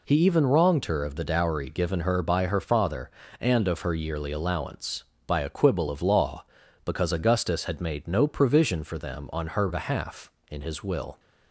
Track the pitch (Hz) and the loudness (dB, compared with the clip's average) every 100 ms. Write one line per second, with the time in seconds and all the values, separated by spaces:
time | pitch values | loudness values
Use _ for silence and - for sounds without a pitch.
0 | - 147 180 170 135 143 180 165 - 78 | 2 4 4 4 4 4 4 2 0 -2
1 | 73 73 78 82 85 78 69 78 87 92 | -2 -4 -2 0 2 0 -4 -2 0 0
2 | 82 90 85 90 92 98 - 117 92 71 | 0 0 2 0 2 -2 2 2 2 -2
3 | 62 - - - 123 123 92 85 90 80 | -10 -16 -20 -4 0 2 2 0 -2 -2
4 | 78 73 73 73 87 87 71 - - - | -2 -4 -4 -2 -2 -2 -4 -10 -10 -10
5 | _ _ - 85 71 - 143 92 76 71 | _ _ -2 0 0 4 4 4 -2 0
6 | 90 101 76 - - _ - _ - - | 2 4 2 -4 -16 _ -20 _ -6 -2
7 | 87 82 110 117 - 85 - 78 85 73 | 0 2 2 2 0 -2 -4 -4 -4 -6
8 | 85 95 147 - 135 147 160 82 76 80 | -2 0 0 2 2 4 2 -2 -4 -8
9 | 73 65 73 82 80 - 98 82 - 127 | -6 -8 -6 -6 -4 -2 0 -2 -4 -4
10 | - - - _ _ 73 73 78 98 82 | -4 -12 -20 _ _ -8 -6 -6 -4 -4
11 | - - _ _ _ | -6 -14 _ _ _